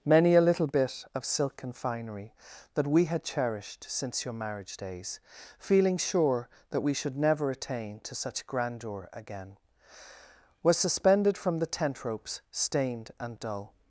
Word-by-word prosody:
Many 160 +3 +7
a 170 - +10
little 170 0 +4
bit 135 -3 0
of 135 - -5
silken 135 -3 -2
finery 115 -4 -7 0.4
that 145 -1 0
we 165 +4 +6
had 165 -1 -3
cherished 110 -5 -4
since 125 -3 -2
your 125 - -6
marriage 105 -3 -7
days, 95 -2 -8 0.4
feeling 190 -2 +4
sure 145 -8 +2 0.2
that - - 0
we 145 -1 +1
should 140 -1 -3
never 150 -1 +2
attain 115 -5 -7
to - - -10
such - - -5
grandeur 115 -7 -5
again, 100 -3 -12 1.1
was 170 +1 +7
suspended 190 +3 +4
from 175 -4 -1
the 165 - 0
tent 150 -5 -3
ropes, 110 -3 -6
stained 125 -6 -1
and 120 -3 -9
dull. 105 -2 -8
130 Hz, 150 wpm, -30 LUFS, 110-160 Hz, 1.1 s, a